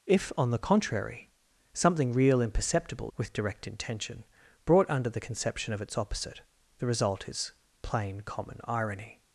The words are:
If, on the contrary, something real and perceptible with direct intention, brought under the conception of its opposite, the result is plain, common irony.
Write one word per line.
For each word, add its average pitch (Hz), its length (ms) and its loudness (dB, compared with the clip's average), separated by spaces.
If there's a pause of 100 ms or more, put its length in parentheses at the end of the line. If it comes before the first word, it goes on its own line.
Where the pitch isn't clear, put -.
If, - 280 4
on 127 140 2
the 117 80 2
contrary, - 720 0 (420)
something 143 380 4
real 131 300 6
and 113 100 0
perceptible - 640 -2
with - 160 -4
direct - 360 -4
intention, 107 560 -8 (420)
brought 185 240 6
under 127 200 0
the 110 100 -6
conception - 560 -4
of 101 60 -4
its - 180 -4
opposite, - 420 -6 (380)
the 127 80 -2
result 113 420 0
is - 240 -8 (300)
plain, 101 380 -4
common - 440 -10
irony. 110 560 -6 (140)